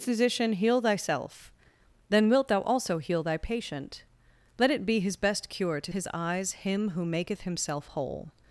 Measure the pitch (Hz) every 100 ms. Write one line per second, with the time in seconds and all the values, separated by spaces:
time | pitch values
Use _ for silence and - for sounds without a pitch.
0 | - 226 240 - 226 196 226 247 226 202
1 | - 143 - - - _ _ _ _ _
2 | _ 208 214 262 269 196 - 254 - 165
3 | - 170 160 160 - 233 - 143 139 -
4 | - _ _ _ _ - 262 285 190 226
5 | 190 175 202 202 - - 180 147 - 190
6 | - 165 170 180 190 - 196 196 214 170
7 | 170 165 175 202 185 170 - 147 - -
8 | 131 139 151 _ _